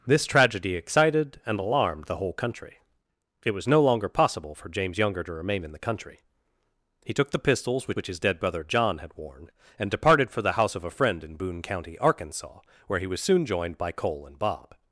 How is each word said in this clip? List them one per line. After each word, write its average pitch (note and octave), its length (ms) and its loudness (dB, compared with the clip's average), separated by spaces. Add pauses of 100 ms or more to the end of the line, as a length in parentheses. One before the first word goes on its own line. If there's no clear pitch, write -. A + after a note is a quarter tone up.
This D3 180 4
tragedy A2 480 2
excited D3+ 720 2
and G#2+ 140 -2
alarmed F#2+ 460 0
the F2 100 -4
whole F2+ 180 -4
country. - 440 -8 (680)
It A#2 60 2
was G2 160 -4
no D3 160 8
longer A2+ 260 4
possible D#2+ 460 0
for - 120 -16
James F#2 300 -2
Younger G2+ 240 2
to E2+ 120 -6
remain F2+ 300 -2
in D#2 100 -12
the D2+ 120 -16
country. - 360 -6 (840)
He - 80 -6
took C#3 160 0
the - 80 -4
pistols B2+ 500 0
which G#2 120 -4
which G2+ 120 -4
his F2+ 140 -10
dead F#2+ 200 0
brother, E2+ 240 -4
John, A2 360 0
had E2 180 -14
worn, D2 320 -16 (280)
and G2+ 120 -4
departed C#3+ 400 4
for - 100 -4
the G2 120 2
house G#2+ 240 2
of F2 100 -8
a E2+ 40 -6
friend F2+ 360 0
in D#2 100 -14
Boone F2 260 -6
county, E2+ 360 -8
Arkansas, - 600 -2 (260)
where F#2+ 140 -2
he F#2+ 60 -4
was F#2 140 -6
soon F#3 240 2
joined F2 320 -4
by E2+ 160 -6
Cole D2 340 -6
and C#2+ 120 -20
Bob. - 380 -4 (160)